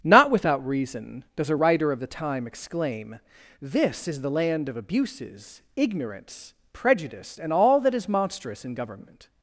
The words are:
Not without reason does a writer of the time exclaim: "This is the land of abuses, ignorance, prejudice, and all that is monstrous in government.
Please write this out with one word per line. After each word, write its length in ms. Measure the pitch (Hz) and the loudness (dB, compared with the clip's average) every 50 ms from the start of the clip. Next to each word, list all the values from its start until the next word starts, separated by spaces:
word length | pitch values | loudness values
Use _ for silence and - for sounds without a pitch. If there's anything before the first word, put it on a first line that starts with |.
| - | 6
Not 280 | 160 190 247 285 285 | 10 10 10 10 8
without 340 | 262 190 - 165 143 135 135 | 2 2 2 2 0 0 0
reason 600 | 131 139 135 135 120 - 117 110 117 113 127 - _ _ | -2 -2 -2 -2 -4 -6 -12 -12 -12 -14 -16 -16 _ _
does 160 | - 151 135 | -6 -2 -2
a 40 | |
writer 380 | 156 143 156 165 170 160 156 147 | 0 4 4 4 4 4 2 0
of 80 | 139 117 | 0 -2
the 80 | 127 | -6
time 400 | - - - 160 147 139 131 120 | -10 -8 -8 -6 -4 -4 -4 -6
exclaim: 720 | 117 - - - - 170 170 165 139 117 110 107 110 110 110 _ _ _ - - - - _ | -8 -12 -14 -14 -8 -4 -4 -2 -2 -4 -6 -10 -12 -16 -18 _ _ _ -20 -20 -20 -20 _
"This 460 | 139 135 139 285 320 185 117 - - | -12 -4 0 0 0 0 0 -4 -8
is 140 | 175 151 135 | -8 -8 -4
the 100 | 131 139 | -4 -2
land 380 | 143 156 165 165 160 156 147 135 | 0 0 0 0 0 -2 -2 -4
of 80 | 120 | -6
abuses, 840 | 117 101 - 180 262 277 - - - 120 104 98 101 - - - - _ _ _ | -8 -8 -2 -2 -2 -2 -2 -6 -12 -14 -14 -14 -16 -20 -20 -20 -20 _ _ _
ignorance, 760 | - 285 240 202 165 127 110 101 98 - - - - - - _ _ _ _ - | -2 -2 -2 -2 -4 -6 -6 -8 -12 -16 -18 -20 -18 -20 -20 _ _ _ _ -20
prejudice, 680 | - - - 269 180 156 123 113 98 - - - - | -2 2 2 2 2 0 -10 -10 -14 -16 -16 -14 -8
and 140 | 165 156 160 | -4 0 2
all 260 | 175 202 247 277 285 | 4 6 6 6 6
that 120 | 254 269 247 | 4 2 0
is 140 | 240 185 | 0 -4
monstrous 580 | 196 208 196 196 185 - - - 123 104 - - | -2 0 0 0 -2 -4 -10 -10 -10 -12 -10 -10
in 80 | 127 123 | -10 -8
government. 540 | 123 120 110 98 104 - - - _ - _ _ _ | -8 -8 -8 -10 -16 -18 -20 -20 _ -20 _ _ _